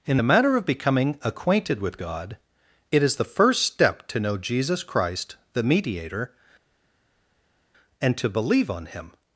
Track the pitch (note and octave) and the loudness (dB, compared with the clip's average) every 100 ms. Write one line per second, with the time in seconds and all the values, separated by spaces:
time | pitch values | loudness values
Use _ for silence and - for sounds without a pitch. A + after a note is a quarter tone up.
0 | - C3+ A#2 F#3 C#4 B3+ F3+ C3 C#3 C3 | 2 2 4 4 4 0 -2 0 2 2
1 | C3+ C#3+ A#2+ - - G#3 G#3+ A#2 G2 - | 2 -2 -6 -4 0 0 0 -4 -4 -6
2 | E2+ D#2+ F2+ A2+ _ _ _ _ _ D3 | -8 -8 -10 -14 _ _ _ _ _ 2
3 | C#3 - A#2 - A3+ - - - A#2+ - | 2 0 -4 2 2 2 -4 2 2 2
4 | - A2+ G#2 G2+ F#2 B2 C3+ F3+ - A#2+ | -8 -4 -2 -4 -2 -4 -2 -4 -2 -2
5 | F2+ F#2 - - _ B2 A#2 F3 D3+ F2 | -2 -4 -10 -16 _ -4 2 0 0 -8
6 | E2 F#2+ B2 _ _ _ _ _ _ _ | -8 -8 -8 _ _ _ _ _ _ _
7 | _ _ _ _ _ _ _ _ _ _ | _ _ _ _ _ _ _ _ _ _
8 | C3+ A#2+ A#2 G#2+ A#2 C4 F#3+ F2 D#2+ - | -2 0 -2 -2 0 0 0 -6 -10 -14
9 | D#2+ _ _ | -16 _ _